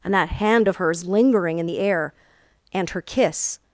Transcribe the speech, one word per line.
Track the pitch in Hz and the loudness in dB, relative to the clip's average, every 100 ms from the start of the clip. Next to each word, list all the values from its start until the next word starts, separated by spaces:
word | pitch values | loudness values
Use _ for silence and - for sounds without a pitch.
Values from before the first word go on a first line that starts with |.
And | 202 | 0
that | 196 160 | 0 0
hand | - 214 233 202 | 0 2 4 2
of | |
hers | 185 170 170 | 2 -2 -2
lingering | 175 208 262 220 175 165 | 0 2 4 4 0 -2
in | |
the | 170 - | -4 -2
air. | 196 175 151 _ _ _ _ _ _ | 0 0 -4 _ _ _ _ _ _
And | 196 175 | -6 -4
her | 185 | -8
kiss. | - - 220 - - - _ | -6 0 0 -2 -10 -10 _